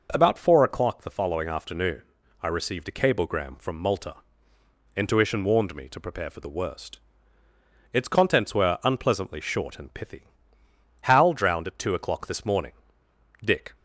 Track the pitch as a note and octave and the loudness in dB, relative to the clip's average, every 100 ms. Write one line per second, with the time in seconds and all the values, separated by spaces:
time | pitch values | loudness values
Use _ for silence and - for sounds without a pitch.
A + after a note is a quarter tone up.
0 | - C3+ E3 - - E3 B2+ - B2 - | -4 2 4 4 4 6 6 2 -2 -2
1 | - - F#2 E2 D#2+ D#2+ - E2 F2+ C2+ | -10 -4 -2 -2 -2 -4 -6 -2 -2 -2
2 | _ _ _ _ E2+ E2+ - F2+ - - | _ _ _ _ -4 -4 -4 -8 -10 0
3 | C3+ G#2+ E2+ D#2+ C2+ C2+ - E2 F#2+ G2+ | 0 2 -2 -4 -6 -10 -10 -4 -2 -2
4 | - - _ _ _ _ _ _ _ - | -4 -14 _ _ _ _ _ _ _ -4
5 | G2+ A2 G#2+ A2+ F#2+ A2+ G2 D2 C2+ - | 0 2 2 0 2 2 0 -6 -12 -12
6 | F2 F2 D#2 - D2 D#2 F2 - - - | -12 -8 -10 -10 -10 -6 -6 -6 -18 -20
7 | _ _ _ _ _ _ _ _ _ A#2+ | _ _ _ _ _ _ _ _ _ -4
8 | - - F#3 C#3 G#2 G#2 F#2 F2 B2+ C3 | 2 2 4 2 2 2 2 2 0 0
9 | C3 G2+ F#2 D#2 - - C#2+ - - - | 0 0 -4 -8 -6 -4 -6 -10 -16 -12
10 | - - _ _ _ _ _ _ _ _ | -14 -14 _ _ _ _ _ _ _ _
11 | - C3 F3 D3 F#2+ E2+ E2 - A2 F2+ | 4 6 6 4 0 0 -4 -6 -4 -2
12 | - E2 - F2+ G#2+ G2 C#2 _ _ _ | -2 -6 -4 -6 0 -2 -2 _ _ _
13 | _ _ _ _ G#2+ G2 - - | _ _ _ _ 0 0 -2 -20